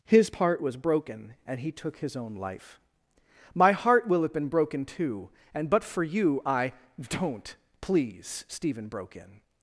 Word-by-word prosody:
His 225 -1 +8
part 175 -3 +1
was 130 -3 -3
broken, 130 -8 -2
and 130 +1 -6
he 155 +6 -5
took 155 0 -9
his 145 -3 -6
own 115 -4 -8
life. 95 -1 -10 0.8
My 185 +2 +8
heart 240 +4 +5
will 180 -3 +3
have 160 0 -1
been 150 -3 -2
broken 150 -3 +1
too, 105 - -5 0.2
and 150 +1 -4
but 210 +1 +4
for 200 -4 -3
you 165 -5 +1
I" 130 -1 +1 0.3
"Don't, 135 - -5 0.3
please," 120 - -2
Stephen 110 -2 -5
broke 105 - -10
in. 100 +3 -20
150 Hz, 170 wpm, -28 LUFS, 120-175 Hz, 0.8 s, His